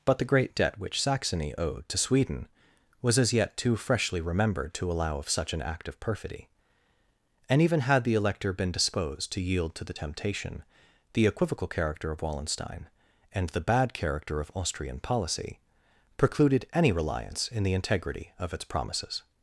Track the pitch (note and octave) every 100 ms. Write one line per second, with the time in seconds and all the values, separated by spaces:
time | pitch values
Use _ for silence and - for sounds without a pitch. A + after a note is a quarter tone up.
0 | - C3 B2+ C3+ B2 - F2+ - G2+ -
1 | C#3 C3+ - F2 D2 - E2 - - -
2 | - C3+ B2+ C2+ - _ _ _ _ _
3 | B2 A2+ A#2+ A#2 F#2+ - B2 A2+ - A#2+
4 | - F2+ E2 F2 A2 F2+ C#2+ - F2+ E2
5 | D#2+ D2 - - - E2+ C#2 E2 - -
6 | - G#2 - - - _ _ _ _ _
7 | _ _ _ _ - C3+ E3 E3 B2+ C#3
8 | A#2+ A2 G2+ - G2+ F2+ F#2 E2+ - G2+
9 | D#2 C2+ - - F2+ F#2 D#2+ - - -
10 | D2+ D2+ G2+ G2 - - - _ _ _
11 | _ - G#2 - F3+ - F2+ - D#2 D2+
12 | D#2+ D#2 D#2+ D2 D2 - - E2 D2+ _
13 | _ _ _ G2+ F2+ F2 D#2 A#2+ B2+ -
14 | E2 D2 - D2+ D2 F#2+ F2 - C#2+ B1+
15 | - B2 F#2 - - - _ _ _ _
16 | _ - C#3 - D3 C3 - E3+ D#3 E2+
17 | D#2 A#1+ G#1 - - A#2 F#2+ F#2 - G2+
18 | C#2+ - - - F2+ - - D#2 A1+ -
19 | - - _ _